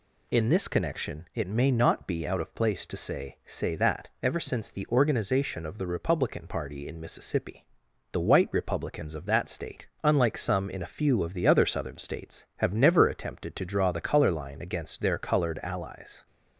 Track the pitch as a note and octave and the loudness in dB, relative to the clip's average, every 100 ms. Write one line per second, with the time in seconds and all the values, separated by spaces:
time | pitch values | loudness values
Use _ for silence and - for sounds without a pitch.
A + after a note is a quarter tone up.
0 | _ _ _ B2 A2 F3 - A2+ D#2+ - | _ _ _ 2 4 2 2 -2 -2 -6
1 | - D#2 E2+ - A2 A2 C3+ A#2+ C3 G3 | -8 -8 -8 -4 -2 2 2 4 4 2
2 | - E2 D#2+ F#2 D#2+ - A2+ F#2 - F2+ | -2 -2 0 -2 -4 0 0 0 -4 -4
3 | - D2+ C2+ - - - G2 E2 A2 - | -4 -4 -6 -12 -10 -2 -2 2 0 0
4 | - _ B2 D#3+ - A#2+ - - - B2 | -10 _ -2 -2 -2 -2 -2 -6 0 2
5 | D3+ A#2+ G#2 C3 C#3+ - D#2+ G#2+ F2+ F2 | 4 2 2 0 0 -4 -6 -4 -4 -2
6 | - E3 C3 - - F2 D2 C#2+ C#2+ E2 | 0 0 0 -4 -6 -4 -4 -6 -6 -6
7 | D#2+ - - C#3 - - _ _ _ _ | -6 -4 0 -2 -2 -16 _ _ _ _
8 | _ F2 F2 D3 - F#2+ - F2 D#2 - | _ -2 4 4 4 -2 0 -4 -4 -8
9 | D#2+ D#2 F#2+ A2 - - B1+ - - _ | -8 -8 -2 -2 -2 -8 -10 -10 -20 _
10 | D3+ D3+ B2 - - G2 G2 F#2+ F2+ - | 2 4 2 0 0 0 0 -6 -8 0
11 | D3 A#2 E2+ F#2 G#2 D#3+ F2 - C2+ C#2 | 2 2 2 2 4 6 4 0 -4 -8
12 | - - - - - - F#2+ G#2+ C#3 F3 | -6 -6 -6 -14 -14 -2 0 4 4 6
13 | F2 - F2 C2 E2+ - F2 G2 F#2+ E2+ | 4 4 -8 -6 -10 -6 -4 2 2 0
14 | - D3 A#2+ D#2+ C#2 C#2+ F2 F2+ D#2 - | 2 4 4 2 -6 -10 -6 -6 -4 -2
15 | G2 E2+ - G#2+ E2+ E2 - F#2 E2 - | 0 0 0 0 0 -4 -6 -6 -8 -12
16 | - - _ _ _ | -16 -16 _ _ _